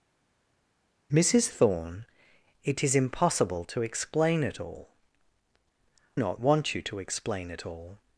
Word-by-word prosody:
"Missus 230 +10 +6
Thorne, 90 - 0 0.6
it 140 0 -1
is 140 -1 +3
impossible 130 - +1
to 120 +8 -5
explain 155 +7 0
it - - -6
all." - - -13 1.2
"not 105 - -3
want 150 +3 +3
you - - -5
to 100 - -6
explain 95 -1 -5
it 85 - -11
all. 85 +4 -13
120 Hz, 115 wpm, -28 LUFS, -, 1.2 s, Missus